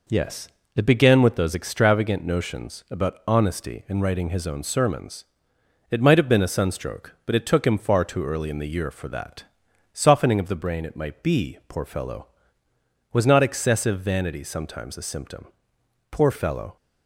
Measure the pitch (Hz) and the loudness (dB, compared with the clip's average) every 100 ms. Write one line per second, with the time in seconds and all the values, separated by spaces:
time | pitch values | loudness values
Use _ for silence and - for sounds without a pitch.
0 | _ 107 - - - _ _ - 107 120 | _ -2 -2 -10 -18 _ _ -2 2 6
1 | 131 131 120 - 82 90 - - 110 107 | 8 8 6 4 -2 -2 -8 2 4 4
2 | 107 98 82 87 - 62 58 - _ 87 | 0 -2 -2 -2 -4 -10 -12 -16 _ -4
3 | 92 - - 113 101 - - 57 - 98 | -4 -4 0 2 2 -2 -12 -14 -6 -2
4 | 98 90 85 92 85 71 73 131 123 67 | 0 -2 -2 -4 -4 -8 -4 0 0 -2
5 | 50 - _ _ _ _ _ _ _ 117 | -10 -18 _ _ _ _ _ _ _ 2
6 | 131 160 135 110 92 - 95 - 65 50 | 6 6 6 2 4 0 -2 -2 -8 -10
7 | - _ - 117 - 160 131 107 - 98 | -16 _ -2 -2 2 0 2 0 2 2
8 | 87 95 71 80 76 73 73 85 73 - | 2 -4 -4 -4 -4 -6 -6 -6 -6 -8
9 | 67 64 - - - _ _ _ _ - | -10 -10 -12 -18 -20 _ _ _ _ 2
10 | 151 143 131 104 90 87 90 82 80 - | 4 6 4 2 0 -4 -4 -6 -8 -8
11 | 76 - 160 160 69 - _ - - - | -10 -6 -2 -2 -2 -10 _ -10 -8 -8
12 | 64 55 - _ _ _ _ _ _ _ | -8 -12 -16 _ _ _ _ _ _ _
13 | _ 120 117 139 131 - 127 113 120 95 | _ 0 4 6 4 0 0 0 0 -4
14 | 98 95 90 71 67 80 78 - 58 - | -2 -2 -2 -6 -10 -8 -8 -10 -12 -12
15 | - 78 71 - - _ _ _ _ _ | -10 -10 -10 -16 -18 _ _ _ _ _
16 | _ - 147 - 82 65 52 - _ _ | _ 0 0 0 -6 -6 -10 -16 _ _